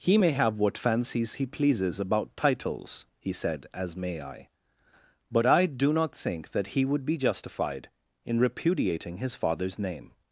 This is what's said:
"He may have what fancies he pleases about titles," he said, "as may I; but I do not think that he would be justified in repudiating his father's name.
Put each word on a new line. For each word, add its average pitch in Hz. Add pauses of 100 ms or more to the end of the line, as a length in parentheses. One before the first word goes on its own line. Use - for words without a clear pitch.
"He 196
may 185
have 117
what 104
fancies 117
he 135
pleases 101
about 98
titles," - (140)
he 92
said, 80
"as 92
may 90
I; 67 (800)
but 117
I 151
do 139
not 160
think 85
that 101
he 135
would 139
be 156
justified 85 (340)
in 117
repudiating 120
his 123
father's 87
name. 80 (200)